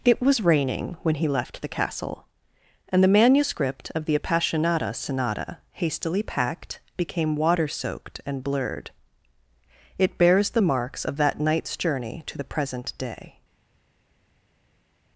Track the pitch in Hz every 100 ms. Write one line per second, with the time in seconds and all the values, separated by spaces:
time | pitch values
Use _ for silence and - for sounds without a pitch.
0 | - 233 254 262 185 151 135 101 80 170
1 | 165 151 151 139 123 - 147 - - -
2 | - - _ _ _ _ _ _ _ 185
3 | 185 208 240 277 285 - 135 - - 160
4 | 156 147 - 170 - 156 165 165 110 113
5 | - 131 123 107 - - _ - 165 -
6 | 165 185 208 - 123 - - - _ -
7 | 170 - 156 151 160 175 151 - 107 73
8 | - - - 139 139 139 123 - - _
9 | _ _ _ _ _ _ _ _ _ -
10 | 185 - 175 185 202 233 190 131 123 -
11 | 127 143 147 - 151 160 - - 165 135
12 | 117 - - 143 - - 143 123 127 -
13 | 127 95 - _ _ _ _ _ _ _
14 | _ _ _ _ _ _ _ _ _ _
15 | _